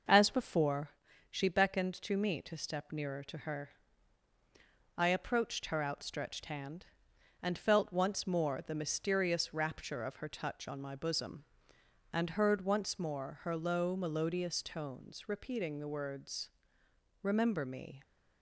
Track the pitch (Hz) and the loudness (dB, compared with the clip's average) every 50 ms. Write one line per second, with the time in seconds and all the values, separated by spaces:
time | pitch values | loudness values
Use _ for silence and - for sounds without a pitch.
0 | _ - 190 202 208 - - 254 - - - 175 156 147 139 143 147 - - _ | _ 10 10 10 10 8 4 -2 -2 2 2 4 4 4 2 -2 -4 -8 -12 _
1 | _ _ - - _ _ - - 196 185 170 196 190 190 - 196 185 185 180 - | _ _ -20 -20 _ _ -2 0 0 2 6 4 4 4 4 0 0 0 -4 -6
2 | - - 202 196 208 214 170 - - - 170 156 - - 160 147 - _ 156 151 | -4 -2 0 2 2 2 0 -2 -4 -8 -8 -8 -6 -4 -4 -6 -6 _ -4 -4
3 | 147 139 135 143 139 - - 147 - 156 151 143 143 - - _ _ _ _ _ | -4 -4 -4 -6 -8 -10 -10 -8 -6 -6 -6 -6 -6 -10 -14 _ _ _ _ _
4 | _ _ _ _ _ _ _ _ _ _ _ - - _ _ _ _ _ _ - | _ _ _ _ _ _ _ _ _ _ _ -20 -20 _ _ _ _ _ _ 2
5 | 175 175 180 190 - - 247 233 233 - - - - - 165 156 147 143 143 - | 4 4 4 2 0 0 2 2 2 0 -4 -6 -4 -2 -2 0 0 -2 -4 -6
6 | - - - 156 135 - - - - - 156 143 139 139 156 185 - - _ _ | -8 -8 -4 -4 -4 -4 -6 -10 -8 -8 -8 -8 -6 -8 -10 -12 -14 -18 _ _
7 | _ _ _ _ _ - _ _ - 175 175 - - - 208 214 - - 175 180 | _ _ _ _ _ -20 _ _ -2 -2 -2 0 4 6 6 6 6 4 2 2
8 | 180 202 202 - - 190 175 170 160 147 135 139 156 - 156 151 151 - - - | 2 2 0 -2 -2 0 2 2 2 2 0 -2 -4 -4 -4 -2 -2 -2 -4 -2
9 | - 202 196 190 185 175 170 170 - - - 156 156 156 - - - - 151 123 | 0 0 2 2 4 2 2 0 0 -4 -2 -2 -2 -2 -2 -8 -8 -6 -4 -4
10 | 113 131 - - - 147 - - - 143 - - - - 139 135 139 139 139 139 | -4 -4 -6 -6 -8 -8 -6 -4 -6 -6 -6 -6 -8 -8 -8 -6 -6 -8 -8 -4
11 | - 165 160 - 120 98 - 143 - _ - - _ - - - _ _ _ _ | -2 -2 -2 -2 -4 -4 -8 -12 -14 _ -20 -20 _ -20 -20 -20 _ _ _ _
12 | _ _ - 170 175 165 160 202 214 208 208 196 180 190 202 214 190 - - - | _ _ -2 0 0 0 2 4 4 4 4 4 2 0 0 0 0 -4 -4 -4
13 | 180 156 147 139 131 143 147 - - 175 165 165 160 175 175 175 175 180 185 190 | -2 -2 -2 -4 -6 -8 -10 -8 -4 -4 -2 0 0 0 2 2 2 0 0 0
14 | 190 160 151 156 160 170 175 180 180 175 - - - - - 165 151 139 127 - | -2 -2 0 2 0 2 2 0 -2 -2 -2 -4 -6 -6 -8 -6 -6 -6 -8 -10
15 | - - - - - - 208 208 - - 254 233 185 156 147 147 147 147 147 147 | -14 -16 -16 -14 -6 -6 -6 -6 -4 -4 -2 -2 0 -2 -2 -4 -4 -4 -2 -2
16 | 143 139 139 139 143 - - - - - _ _ _ _ _ _ _ _ _ _ | -2 -4 -6 -8 -10 -8 -8 -8 -8 -10 _ _ _ _ _ _ _ _ _ _
17 | _ _ _ _ - 196 208 214 226 233 208 165 139 127 131 127 - - 131 135 | _ _ _ _ 0 2 2 4 4 4 2 0 -2 -4 -6 -10 -10 -12 -14 -16
18 | - _ _ _ _ _ _ _ | -20 _ _ _ _ _ _ _